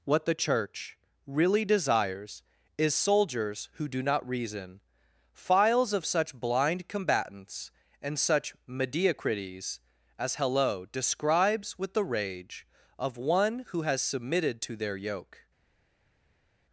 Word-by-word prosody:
What 155 +2 +2
the 165 - +3
Church 140 -10 -2 0.3
really 175 +10 +3
desires 110 - +1 0.3
is 155 -1 +2
soldiers 125 - +2
who 150 -2 -5
do 130 -1 -3
not 140 0 0
reason, 105 -7 -6 0.5
files 220 +6 +4
of 195 -5 -1
such 160 -3 +1
blind 135 +9 0
combatants 105 - -2 0.3
and 145 +1 -5
such 150 +2 +2
mediocrities 125 - -2 0.4
as 130 - -2
Hello 130 -9 +1
describes 175 - +1
with 190 0 -5
the 215 -2 +2
rage 95 - -5 0.3
of 135 -2 -4
one 190 - +2
who 170 - -2
has 140 -5 +1
submitted 135 -1 -1
to 115 -1 -5
their 105 -2 -3
yoke. 100 +1 -8
140 Hz, 120 wpm, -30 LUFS, 115-175 Hz, 0.5 s, files